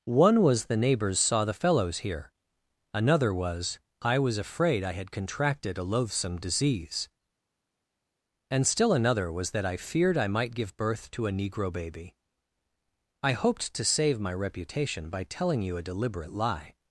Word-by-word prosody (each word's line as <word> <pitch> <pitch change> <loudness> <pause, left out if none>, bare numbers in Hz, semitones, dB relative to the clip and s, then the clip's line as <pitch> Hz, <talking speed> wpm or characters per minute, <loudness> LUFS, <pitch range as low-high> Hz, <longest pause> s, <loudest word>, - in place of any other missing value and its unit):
One 180 - +7
was 125 - +5
the 115 - -1
neighbors 110 -6 +2
saw 110 -2 +4
the 110 - -2
fellows 140 - +2
here, - - -7 0.6
another 120 +1 +3
was, 90 -1 -3 0.2
I 120 +2 +2
was 125 -6 +1
afraid 155 - 0
I 95 -1 -4
had 95 +2 -9
contracted 110 +1 -2
a 90 - -4
loathsome 95 -4 -1
disease, 90 - -1 1.4
and 135 0 +2
still 230 -1 +5
another 115 - +2
was 90 +1 -4
that 105 -2 -2
I 90 -1 -3
feared 170 - +1
I 125 - +1
might 115 +4 -1
give 110 -5 -5
birth 110 0 -3
to 115 - -3
a 100 - -2
Negro 100 0 -3
baby. 85 0 -10 1.1
I 140 -1 +3
hoped 230 - 0
to - - -3
save 150 -6 +4
my 90 -3 -4
reputation 95 - -4
by 95 +2 -6
telling 165 - -2
you 90 -2 -4
a 85 +1 -9
deliberate 90 -3 -5
lie." - - -3
110 Hz, 165 wpm, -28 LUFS, 90-135 Hz, 1.4 s, One